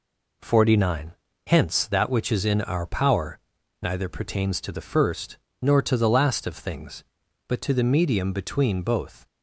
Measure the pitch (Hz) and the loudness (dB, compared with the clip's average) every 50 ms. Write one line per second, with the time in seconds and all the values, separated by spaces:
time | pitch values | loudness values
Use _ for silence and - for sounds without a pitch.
0 | _ _ _ _ _ _ _ _ - - 117 110 110 110 110 104 98 90 85 76 | _ _ _ _ _ _ _ _ -4 2 4 4 6 6 6 4 4 2 0 -4
1 | 76 82 - _ _ _ _ _ _ - 170 165 123 87 - - - - 101 95 | -6 -12 -14 _ _ _ _ _ _ 2 4 4 4 2 -2 -4 -4 0 0 0
2 | 107 - 127 117 - - 117 95 92 107 104 104 - - 95 87 87 - - - | 0 2 0 -2 0 0 -2 0 0 0 0 0 0 -2 -4 -4 -4 -4 -2 0
3 | 139 143 120 87 78 76 - _ _ _ _ _ _ _ _ _ - 87 92 90 | 2 2 2 2 0 -6 -10 _ _ _ _ _ _ _ _ _ -6 -4 -2 -2
4 | 95 87 - - - - - 98 95 98 92 - - - 85 87 - - - 156 | -4 -6 -6 -8 -8 -4 -2 -2 -2 0 -2 -4 -6 -8 -8 -8 -10 -2 0 0
5 | 139 90 82 - - - - _ _ _ _ _ 123 139 143 143 131 - 135 117 | 2 2 0 -6 -10 -14 -16 _ _ _ _ _ 0 2 2 2 2 2 0 2
6 | 117 110 113 127 143 139 - - - 92 80 - - 95 82 - - - - - | 2 4 4 4 2 2 -2 -4 -6 -8 -10 -6 -8 -8 -8 -8 -12 -14 -16 -18
7 | _ _ _ _ _ _ _ _ _ _ 123 117 - - 135 123 120 120 131 151 | _ _ _ _ _ _ _ _ _ _ -6 -4 -2 -2 0 2 2 2 2 2
8 | 175 151 120 98 92 95 92 98 92 - - 143 139 117 95 92 90 117 120 95 | 2 2 0 0 0 0 -2 -4 -6 -4 -2 0 0 2 0 -2 -2 -2 -2 -2
9 | 71 - - - - _ _ _ | -4 -6 -14 -20 -20 _ _ _